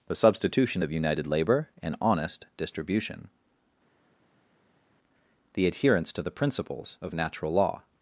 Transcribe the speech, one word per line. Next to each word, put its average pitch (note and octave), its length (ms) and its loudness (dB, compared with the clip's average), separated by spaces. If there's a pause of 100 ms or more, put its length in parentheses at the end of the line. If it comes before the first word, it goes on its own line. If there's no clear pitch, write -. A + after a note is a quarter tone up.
The - 80 -4
substitution G#2 680 4
of D2+ 100 -2
united D#2 360 0
labor E2 420 2 (120)
and E2 200 -6
honest E2+ 460 -2 (100)
distribution. - 720 -6 (2250)
The F#2 140 2
adherence F2+ 460 2
to E2+ 100 -6
the D#2 80 -6
principles - 720 -4
of E2+ 140 -8
Natural D#2+ 400 -4
Law. F#2 300 0 (180)